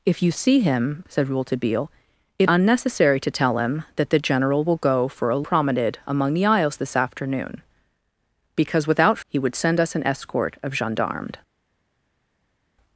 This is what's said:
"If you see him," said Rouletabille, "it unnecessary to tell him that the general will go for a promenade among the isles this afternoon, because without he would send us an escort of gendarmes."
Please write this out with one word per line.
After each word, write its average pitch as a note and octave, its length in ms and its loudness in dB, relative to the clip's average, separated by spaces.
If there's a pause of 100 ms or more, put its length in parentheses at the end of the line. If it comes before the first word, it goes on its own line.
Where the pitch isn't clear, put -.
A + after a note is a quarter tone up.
"If F3 180 2
you F3 80 2
see C4 300 2
him," D3 460 0
said C#3 220 -2
Rouletabille, B2+ 600 -2 (480)
"it F#3+ 100 4
unnecessary F3+ 720 2
to C#3+ 120 -4
tell B2 260 0
him C3 260 -2 (120)
that - 160 -2
the D#3+ 80 4
general C#3 440 0
will E3+ 140 0
go C3 300 0
for B2 220 -4
a C#3 120 0
promenade C3+ 680 0
among C#3+ 260 0
the F#3 120 0
isles F#3+ 320 2
this - 180 -6
afternoon, C3 680 -4 (920)
because D#3 320 0
without D#3+ 400 2
he C#3+ 100 -2
would B2+ 160 0
send E3+ 240 0
us E3 160 0
an D#3 100 -2
escort C3 600 -2
of C3+ 100 -6
gendarmes." - 640 -4 (1600)